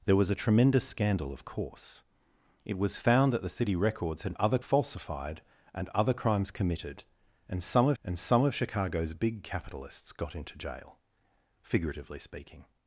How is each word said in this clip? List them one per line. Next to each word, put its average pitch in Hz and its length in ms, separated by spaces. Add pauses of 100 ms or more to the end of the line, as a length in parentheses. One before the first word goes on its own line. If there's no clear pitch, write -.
There 98 100
was 98 160
a 98 40
tremendous 120 520
scandal, 95 440
of 67 140
course; - 560 (640)
it 101 120
was 98 200
found 131 340
that 123 120
the 90 120
city 101 200
records 87 480
had 87 100
other 107 260
falsified 80 840 (300)
and 95 180
other 107 260
crimes 101 340
committed, 82 540 (440)
and 92 160
some 123 240
of 143 160
and 90 160
some 123 240
of 143 120
Chicago's 87 580
big 110 320
capitalists - 720
got 85 240
into 73 200
jail, 73 420 (640)
figuratively 73 560
speaking. - 460 (220)